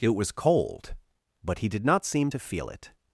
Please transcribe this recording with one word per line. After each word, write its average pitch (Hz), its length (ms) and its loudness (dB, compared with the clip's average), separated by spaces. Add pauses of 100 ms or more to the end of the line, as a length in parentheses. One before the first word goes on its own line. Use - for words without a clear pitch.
It 110 140 4
was 101 160 0
cold, - 640 0 (480)
but 90 160 -2
he 113 80 0
did 104 180 -2
not 180 200 4
seem 143 260 0
to 143 100 -4
feel 82 320 -6
it. - 220 -14 (220)